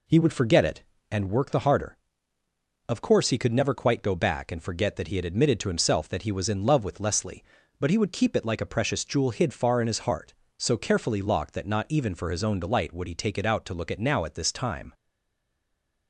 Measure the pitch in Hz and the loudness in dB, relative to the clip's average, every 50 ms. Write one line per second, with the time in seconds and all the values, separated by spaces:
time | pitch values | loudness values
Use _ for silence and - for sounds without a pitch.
0 | _ _ 156 165 160 151 - - 127 110 - 131 95 76 - - - _ _ _ | _ _ 4 6 6 4 2 2 2 4 6 4 4 2 -2 -6 -18 _ _ _
1 | _ _ 107 104 98 92 98 127 139 - - 143 - 139 139 104 78 71 - _ | _ _ -2 -2 -2 0 0 -2 0 0 -2 0 4 4 2 2 0 -4 -14 _
2 | _ _ _ _ _ _ _ _ _ _ _ _ _ _ _ _ _ - 120 - | _ _ _ _ _ _ _ _ _ _ _ _ _ _ _ _ _ -6 -6 -6
3 | - - 220 196 - - 135 117 - 123 113 131 139 139 127 - - 123 120 - | 2 4 4 4 6 2 0 2 2 2 2 2 2 0 -2 2 2 2 2 2
4 | - 104 95 85 - 98 80 69 69 - - 82 - - 87 85 104 101 - - | 0 -2 0 2 2 0 0 -2 -6 -8 -10 -8 -6 -8 -2 0 0 0 0 -4
5 | 117 - 101 92 85 85 85 107 143 151 120 - - 104 87 82 - - 127 82 | -6 -4 -4 -4 -2 -2 0 2 2 2 2 0 -2 -4 -2 -2 0 0 0 0
6 | 80 - - 90 95 110 98 95 90 117 104 98 98 120 151 135 98 87 - - | -2 -4 -8 -6 -4 -4 -4 -2 -2 -2 -2 0 2 2 2 2 2 -4 -6 -4
7 | 98 107 101 - - 92 - - _ _ - _ _ _ _ _ 135 143 185 226 | -4 -2 -2 -2 -4 -6 -14 -14 _ _ -20 _ _ _ _ _ 0 2 2 2
8 | 214 175 - - 254 247 - - - 113 110 - - - - 117 107 - 104 - | 2 0 2 0 0 2 2 0 0 0 -2 -2 -4 -2 -2 -2 0 0 -2 -4
9 | - - - 143 135 131 110 - - - - - - 120 123 123 117 117 107 - | -6 -2 0 0 0 0 2 0 0 0 0 0 2 2 2 2 2 0 -2 -2
10 | - 123 92 - - - _ _ _ _ _ _ - - 123 - - - 214 190 | -2 -2 -2 -2 -6 -18 _ _ _ _ _ _ -2 0 0 -2 2 0 0 0
11 | - 135 110 98 95 98 104 82 76 - - 92 - 95 107 107 107 _ 151 151 | 2 -2 -2 -2 0 0 0 0 -2 -4 -8 -8 -4 -2 -2 -2 -2 _ -2 -2
12 | 127 107 87 - 90 85 90 85 104 107 104 92 85 90 120 110 85 - - 85 | 0 -2 -4 -4 -4 -4 -2 -2 0 0 0 -2 -2 0 0 0 0 -2 -6 -8
13 | 90 90 85 - - 113 - - 95 110 113 90 - - 95 85 82 - 90 78 | -8 -6 -8 -4 -4 -4 -2 -2 0 0 0 -2 -2 -6 -6 -6 -6 -6 -4 -4
14 | 110 139 147 110 85 78 _ - 82 - - - - 120 87 67 50 - _ _ | -2 0 0 0 -2 -4 _ -4 -6 -4 -4 -4 -6 -4 -6 -6 -10 -16 _ _
15 | _ _ _ _ _ _ _ _ _ _ _ _ _ _ _ _ _ _ _ _ | _ _ _ _ _ _ _ _ _ _ _ _ _ _ _ _ _ _ _ _
16 | _ | _